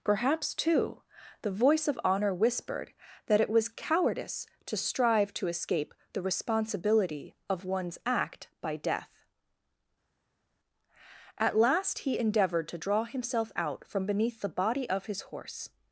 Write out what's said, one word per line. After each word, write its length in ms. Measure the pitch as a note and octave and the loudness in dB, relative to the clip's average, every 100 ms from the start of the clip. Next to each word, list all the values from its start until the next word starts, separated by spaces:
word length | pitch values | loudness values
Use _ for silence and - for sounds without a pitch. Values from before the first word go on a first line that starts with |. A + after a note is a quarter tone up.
Perhaps, 520 | - G#3 B3 D#4+ - | 2 2 2 0 -2
too, 460 | - D#4+ E4 F2 - _ - - - | -2 2 2 0 -6 _ -20 -20 -6
the 100 | G3+ | -4
voice 360 | F#3+ B3+ D#4 D4+ | 4 4 4 2
of 120 | B3+ | 0
honor 300 | F#3 G3 G3+ | 0 2 0
whispered 600 | F3+ A3+ A#3 - C#2+ C#2 _ - - - | 2 2 2 -6 -6 -8 _ -20 -20 2
that 140 | G#3 | 4
it 80 | A3 | 6
was 200 | A3+ A3 | 2 2
cowardice 760 | - - E4 D#4 G3 - - - _ | -10 0 2 2 0 -6 -10 -10 _
to 100 | - | -6
strive 580 | G3+ - - A#3+ A3 G3+ | -4 -4 2 4 4 2
to 120 | - F3 | 0 -4
escape 460 | E3+ - E3+ D3 - _ | -4 0 -2 -2 -10 _
the 80 | G3+ | -4
responsibility 1120 | F#3 - - A3 A3 F3 G#3 A3 F#3 D3+ E3+ _ - | -2 -4 0 0 0 -2 2 2 2 -4 -10 _ -4
of 160 | F#3 | -4
one's 320 | F#3 F#3 F3 - | -2 -2 -2 -6
act 440 | - A#3 D#3 - - _ | -2 0 -2 -6 -20 _
by 140 | E3+ | -6
death. 480 | D3+ - C3 - _ _ _ _ _ _ _ _ _ _ _ _ _ _ _ _ _ _ _ - - - - | -2 -2 -2 -6 _ _ _ _ _ _ _ _ _ _ _ _ _ _ _ _ _ _ _ -20 -20 -20 -2
At 200 | A3 G#3+ | 0 4
last, 440 | A#3 E4 G4 - | 4 2 -2 -4
he 180 | C#4 C4 | -2 0
endeavored 500 | A3 G#3 F#3 E3+ D3+ | 2 2 2 0 -4
to 100 | E3 | -6
draw 260 | G3 G#3 | -2 0
himself 480 | A3 B3+ - A#3 A3 - | -2 -6 -4 -4 -2 -2
out 300 | E3 C3+ - | -4 -4 -4
from 200 | G3+ F#3+ | -4 0
beneath 340 | G3+ A#3 A3+ | 0 0 -2
the 80 | F#3 | -6
body 400 | - G3 C4 C4+ | -2 -2 -2 -2
of 180 | F#3+ - | -4 -4
his 160 | F#3+ | -8
horse. 480 | - C#3 - - - _ _ | -8 -12 -12 -14 -14 _ _